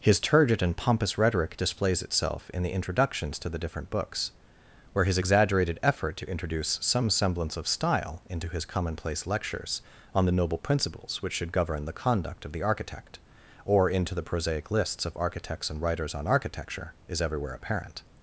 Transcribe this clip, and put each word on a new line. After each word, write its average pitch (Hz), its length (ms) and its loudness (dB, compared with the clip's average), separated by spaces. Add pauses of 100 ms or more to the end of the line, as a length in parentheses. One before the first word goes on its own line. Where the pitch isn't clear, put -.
His 107 180 6
turgid 131 440 4
and 87 120 2
pompous 110 440 2
rhetoric 107 360 2
displays 92 460 0
itself - 540 -4
in 90 80 0
the 87 80 0
introductions 95 680 0
to - 120 -6
the 82 100 -4
different 78 320 -6
books, - 400 -4 (640)
where 98 120 4
his 92 140 2
exaggerated 92 680 4
effort 120 340 0
to - 140 -8
introduce 82 500 -4
some 117 300 0
semblance 87 460 0
of 78 100 -6
style 117 640 -2
into 90 160 -4
his 82 180 -4
commonplace 82 600 -2
lectures - 540 -4 (340)
on 95 100 6
the 90 60 6
noble 87 260 2
principles - 640 -2
which 92 120 -4
should 82 180 -4
govern 80 340 0
the 80 140 -6
conduct 90 460 0
of 76 80 -8
the 82 100 -4
architect, - 560 -4 (460)
or 98 260 6
into 90 240 2
the 85 80 -2
prosaic 82 480 -2
lists - 340 0
of 82 120 -6
architects - 520 -4
and 78 140 -4
writers 82 320 0
on 76 140 -4
architecture, - 680 -2 (140)
is 82 120 -2
everywhere 73 320 -2
apparent. - 500 -6 (200)